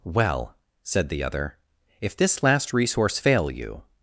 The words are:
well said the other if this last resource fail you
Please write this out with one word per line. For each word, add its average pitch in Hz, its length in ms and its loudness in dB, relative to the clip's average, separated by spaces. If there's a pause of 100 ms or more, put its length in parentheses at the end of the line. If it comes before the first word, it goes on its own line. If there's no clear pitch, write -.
well 85 540 -2 (240)
said 87 280 -2
the 71 140 -4
other 71 340 -4 (440)
if 104 160 -6
this 190 240 0
last 139 320 2
resource 120 460 0
fail 101 340 2
you 57 320 -10 (200)